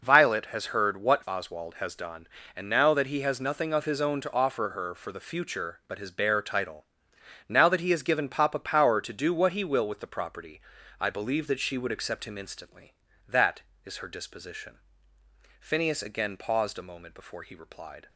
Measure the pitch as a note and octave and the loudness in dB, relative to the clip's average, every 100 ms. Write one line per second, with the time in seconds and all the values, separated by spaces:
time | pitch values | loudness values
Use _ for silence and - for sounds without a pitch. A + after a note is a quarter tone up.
0 | B2 D3 C#3 G#2+ - A2 - A#2 G#2 G2 | 10 10 10 4 -2 -8 -4 0 0 0
1 | G#2+ C#3+ - F#2 F2 E2+ E2+ - F#2 - | 2 2 2 -6 -6 -10 -10 -6 -8 -6
2 | F2 E2 E2 - - - G2+ A#2 D3 D3 | -10 -10 -16 -20 -16 -12 -2 4 4 4
3 | C3+ C#3+ C#3 B2+ C3+ D3 D#3+ D#3 D3+ C#3+ | 0 -2 -2 -2 -4 -2 -2 0 0 0
4 | D3 C#3+ C#3 B2 C3 - G#2 F#2+ F2 F2+ | 0 -2 -2 0 0 0 -4 -4 -8 -8
5 | - F#2 - E3+ F3 F#2+ E2+ - _ F#2 | -10 -12 -8 -8 -6 -6 -8 -10 _ -10
6 | G2 F2+ G#2 G#2+ - G2+ F2+ D2+ _ _ | -8 -2 2 2 0 -2 -4 -10 _ _
7 | _ _ - - - A#2+ E3 F3 F3+ E3+ | _ _ -20 -20 0 6 6 4 2 0
8 | C3+ D#3 C#3 - D3+ D3 - D#3 C#3 G#2+ | 2 0 0 2 2 2 0 6 6 4
9 | - G#2 D3+ E3+ F3+ F#3+ F#3 C3+ G#2+ G#2 | 0 -2 0 2 2 2 0 0 0 -4
10 | - - E2+ F2 E2 D2+ - - - - | -8 -6 -6 -8 -16 -18 -20 -20 -20 -4
11 | G2 G2 G#2+ D3+ C#3+ C3 - C3 B2 G#2+ | -2 -2 -2 -2 0 -2 -2 -4 -4 -4
12 | - A2+ A2+ G2+ G2 - G#2+ G2+ - _ | -4 -6 -6 -10 -10 -14 -16 -20 -20 _
13 | _ _ - B2+ G2+ - _ _ - - | _ _ -2 2 2 0 _ _ -14 -12
14 | F#2 F2+ - F2 F2 E2+ - A#1+ _ _ | -10 -12 -12 -14 -12 -12 -14 -18 _ _
15 | _ _ _ _ - _ - D#3 E3 D3+ | _ _ _ _ -20 _ -4 0 0 -2
16 | G2+ A2 G#2 F#2+ - A2+ G#2 - F2+ F2 | -6 -4 -4 -4 -2 0 0 -4 -12 -14
17 | E2+ F2+ - F2 - F2 D#2+ - D#2+ C#2+ | -16 -18 -14 -14 -14 -18 -18 -16 -14 -14
18 | - | -18